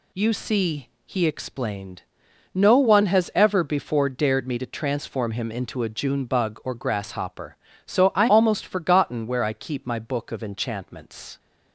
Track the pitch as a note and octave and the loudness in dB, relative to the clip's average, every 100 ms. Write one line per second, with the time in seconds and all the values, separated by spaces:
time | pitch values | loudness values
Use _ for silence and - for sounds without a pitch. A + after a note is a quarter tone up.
0 | _ F3+ G#3+ G#3+ - G#3 F3+ D3 - _ | _ -2 -2 -2 0 0 0 -4 -10 _
1 | _ F#3+ E3 - - - A2+ G2 F#2+ F2+ | _ -2 0 -2 -12 -6 -4 -4 -10 -14
2 | _ _ _ _ _ F#3 G3+ B3+ B3+ G#3 | _ _ _ _ _ 2 6 6 6 6
3 | G3+ F#3+ F3+ - G#3 G3 D3+ D3 - D3 | 6 2 2 2 4 2 0 -4 0 0
4 | C#3 B2+ C#3+ C3+ B2 B2 B2 - D3 C#3+ | 0 0 0 0 0 -4 -4 -4 -2 -2
5 | - C3+ A#2 A2+ A2+ A#2 B2 C3 A2+ G#2+ | -4 -2 -2 -2 -4 -4 -6 -4 -4 -2
6 | C#3+ C#3 B2 B2+ A2 G#2+ B2+ A#2+ C3+ G#2 | -2 -2 0 0 -2 -4 -10 -6 -2 -2
7 | G2+ - F#2 - D#2 _ _ - - - | -4 -8 -8 -8 -14 _ _ -20 -6 2
8 | F#3+ - A#3+ G#3+ A3+ G#3+ - F#3 D#3+ F#3 | 2 2 4 6 4 0 -4 -6 2 2
9 | F3 A#2+ A2 B2 A2 A2+ - C#3 C3 A#2 | 2 -4 -4 -2 -2 -4 -8 -6 -4 -6
10 | A2+ B2 - G#2+ G#2+ G2+ - G#2 F#2 E2+ | -4 -6 -4 -8 -8 -6 -6 -6 -8 -16
11 | - - - - _ _ _ | -16 -18 -18 -20 _ _ _